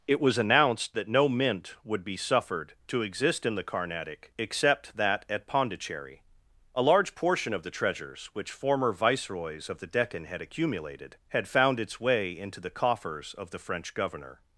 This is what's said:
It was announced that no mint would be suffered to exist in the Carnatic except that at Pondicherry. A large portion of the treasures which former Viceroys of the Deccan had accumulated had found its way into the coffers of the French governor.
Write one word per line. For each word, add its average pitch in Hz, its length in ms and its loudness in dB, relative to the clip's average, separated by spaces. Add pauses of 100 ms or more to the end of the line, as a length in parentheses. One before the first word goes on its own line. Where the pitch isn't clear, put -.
It 143 140 4
was 131 160 6
announced 120 560 6
that 104 140 -2
no 135 220 6
mint 120 540 0
would 107 200 -2
be 95 140 -6
suffered 92 560 0 (140)
to 123 160 -2
exist 127 420 -2
in 110 100 0
the 92 80 -4
Carnatic 82 760 -6
except - 600 0
that 104 320 2
at 104 160 -4
Pondicherry. 82 800 -4 (500)
A 127 80 0
large 170 340 4
portion 165 380 -2
of 90 100 -4
the 87 80 -8
treasures 80 600 -4
which - 220 -10
former 135 400 0
Viceroys 90 760 -2
of 90 100 -8
the 92 80 -10
Deccan 95 380 -2
had 85 160 -10
accumulated 82 760 -6 (120)
had 113 200 -4
found 131 300 4
its 107 200 -6
way 107 380 0
into 95 240 -10
the - 80 -8
coffers 92 640 -2
of 95 180 -12
the 95 80 -10
French 87 340 -8
governor. 73 460 -6 (180)